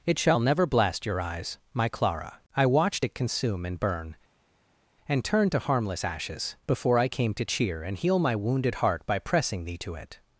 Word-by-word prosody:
It 170 -2 +2
shall - - +5
never 145 +10 +4
blast 115 - +2
your 90 - -1
eyes, 85 -1 -6
my - - +1
Clara! - - -3 0.2
I 135 - +5
watched 145 +4 +3
it 130 - -1
consume 115 -6 -2
and 90 0 -5
burn, 85 -5 -3 0.9
and 135 -4 +1
turn 210 -2 +4
to - - +1
harmless 115 -10 -1
ashes, - - -4
before 120 -1 +2
I 120 +2 +3
came 120 -6 -1
to 120 +3 -4
cheer 90 -12 -1
and 95 +3 -5
heal 185 - +2
my 140 -10 +2
wounded 125 +4 0
heart - - 0
by - - 0
pressing 85 - 0
thee 85 0 -8
to 85 -1 -7
it!" 80 - -15
120 Hz, 195 wpm, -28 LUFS, 90-135 Hz, 0.9 s, shall